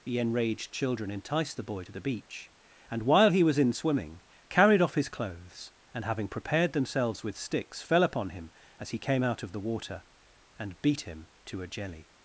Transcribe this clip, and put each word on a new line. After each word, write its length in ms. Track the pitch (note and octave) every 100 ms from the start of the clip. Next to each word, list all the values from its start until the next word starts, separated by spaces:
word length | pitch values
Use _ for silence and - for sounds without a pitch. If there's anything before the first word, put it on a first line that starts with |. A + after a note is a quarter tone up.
The 160 | - A#2+
enraged 540 | A#2 A#2+ A#2 A2 -
children 380 | - C3 A#2+ G2+
enticed 480 | G2+ - D3+ D3 -
the 60 |
boy 200 | A2 G2+
to 100 | F#2
the 80 | G2
beach, 520 | C#3 A2+ - - - _ _ _ -
and 120 | A2+
while 280 | A2+ E3+ G#3+
he 120 | F#3
was 160 | E3 C#3+
in 140 | B2+
swimming, 500 | A#2 D#3+ C#3+ D#2 E2 _ - _
carried 320 | - G#3 G3+
off 120 | F3
his 140 | D#3+ C#3
clothes, 640 | - G#2+ E2+ F2+ - - _ _
and, 100 | B2
having 240 | G#2+ A2 G2+
prepared 440 | A#2+ - D#3 E3+
themselves 520 | D#3 B2+ C#3 A#2+ G2+
with 140 | A2 -
sticks, 440 | - C#3+ - -
fell 220 | - E3+
upon 260 | F3 C3 F#2+
him 220 | F2+ E2 - - -
as 120 | B2
he 80 | A2+
came 260 | - C3+
out 180 | B2+ A2+
of 100 | G2+
the 80 | G2+
water, 440 | G#2 A2+ - F2 _ _ _ _ _ -
and 220 | G#2 F2
beat 200 | D3 C#3+
him 260 | - D#2+ E2 _ -
to 160 | F#2+
a 60 | F2+
jelly. 420 | - G2 D#2+ D#2+ _